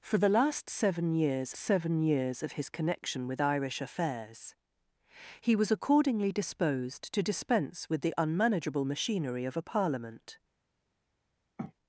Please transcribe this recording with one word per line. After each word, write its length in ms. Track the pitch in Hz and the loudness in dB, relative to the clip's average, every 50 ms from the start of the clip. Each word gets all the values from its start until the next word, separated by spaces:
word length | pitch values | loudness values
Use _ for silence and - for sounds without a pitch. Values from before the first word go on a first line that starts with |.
For 160 | _ - - | _ 0 0
the 120 | 185 196 196 | 2 4 4
last 400 | 202 220 269 302 294 - - - | 4 4 4 2 0 -4 -10 -12
seven 440 | - - - 202 175 170 165 165 160 | -4 0 0 0 2 0 0 0 2
years 420 | 160 160 147 135 131 131 - - | 2 2 2 2 0 -2 -4 -8
seven 460 | - - - 202 180 165 165 165 160 | -8 0 0 0 2 2 0 2 2
years 440 | 156 156 151 135 131 131 127 - - | 4 4 4 4 2 0 -2 -4 -6
of 100 | 135 - | -6 -4
his 160 | - 139 - | -6 -6 -6
connection 580 | - - 156 160 - - - - - 131 123 | -4 -2 -2 -2 -2 -2 -6 -6 -6 -4 -4
with 120 | 127 131 123 | -4 0 2
Irish 400 | 147 143 143 143 139 131 - - | 2 2 2 0 -2 -4 -4 -6
affairs, 760 | 135 - - - 170 151 127 117 110 107 113 - - - - _ _ _ _ _ _ _ _ _ _ _ - - - - - - | -8 -6 -4 -2 -2 -2 -2 -6 -8 -12 -14 -18 -18 -20 -20 _ _ _ _ _ _ _ _ _ _ _ -20 -20 -20 -20 -20 -4
he 160 | - 240 226 | 2 2 4
was 160 | 202 214 196 | 4 4 2
accordingly 600 | 220 - - - 285 294 285 285 233 214 202 196 | 2 0 4 4 4 6 6 4 2 2 0 0
disposed 800 | 185 208 196 - - - 170 156 139 131 127 127 - - - - - | 0 -2 -4 -4 -2 0 2 2 2 0 -2 -4 -6 -10 -14 -4 -2
to 100 | 208 180 | 0 0
dispense 680 | 190 190 - - - 240 208 147 - - - - - | 0 -2 -4 0 2 2 2 2 -2 -6 -12 -4 -4
with 120 | 165 147 | -2 0
the 120 | - 165 - | 0 -2 0
unmanageable 680 | - 160 156 160 180 220 233 220 170 - 151 135 143 135 | 0 0 2 2 2 2 2 2 2 -2 -2 -2 0 0
machinery 600 | 135 127 - - - 220 190 151 127 123 123 127 | 0 -2 -2 -2 -2 0 -2 -2 -2 -2 -2 -4
of 100 | 131 123 | -2 -4
a 80 | 127 - | -4 -6
Parliament. 760 | - - 214 196 170 139 123 117 113 113 - _ - - - _ _ _ _ _ _ _ _ _ _ _ _ _ _ _ _ _ _ _ _ _ _ _ - - - _ _ _ | -2 0 2 2 2 0 -2 -4 -10 -14 -16 _ -20 -20 -20 _ _ _ _ _ _ _ _ _ _ _ _ _ _ _ _ _ _ _ _ _ _ _ -12 -12 -12 _ _ _